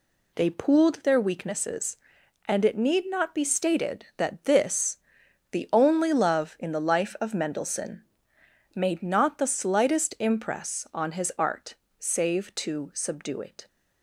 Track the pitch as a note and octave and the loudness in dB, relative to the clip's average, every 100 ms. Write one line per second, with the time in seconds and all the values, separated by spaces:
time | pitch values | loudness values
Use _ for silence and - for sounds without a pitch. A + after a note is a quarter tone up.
0 | _ _ _ - E3+ E3+ - C#4+ D#4+ D#4 | _ _ _ 0 0 0 4 6 6 4
1 | C#4+ C4 G3 F3+ - G#3 - - - - | 2 2 2 -2 -6 -6 -6 -6 -8 -10
2 | _ _ _ _ - G3+ G#3 G3+ B3 F4+ | _ _ _ _ 0 4 4 4 2 2
3 | F#4+ F#4+ E4 D#4 C#4+ - E4 E4 - - | 0 -2 -2 -2 -2 0 2 2 0 -6
4 | - - E3 - - C#4 - - - - | -14 -4 -4 -2 4 4 4 -4 -4 -6
5 | _ _ _ _ _ F3+ - A3 C#4+ D#4+ | _ _ _ _ _ -8 2 4 6 4
6 | D#4+ C#4+ F3+ D#3+ D#3 - E3+ D#3 D#3 E3 | 2 2 2 2 -2 -8 -6 -2 0 0
7 | G3+ - A3 G3 D#3 - - - - - | 0 -4 -4 -2 -2 -4 -6 -6 -8 -14
8 | _ _ _ _ _ _ _ - F#3 E3 | _ _ _ _ _ _ _ -4 -4 -2
9 | F3 F#3+ C#4+ - C4 - F#3 G3 B3+ D#4 | 0 2 2 0 -4 -2 0 2 2 0
10 | - - A3 A3 - - - - - E3 | -2 -2 -2 0 -2 -8 -8 -10 -10 -6
11 | D#3+ E3+ F3 - D#3 - - - _ _ | -6 -4 -6 -2 -2 -2 -12 -20 _ _
12 | - - E3+ F3 G3+ - - D3+ C#3+ - | -6 -2 0 -2 -4 -8 -6 -6 -8 -8
13 | - D3 - - - - - _ _ _ | -8 -8 -8 -8 -10 -16 -20 _ _ _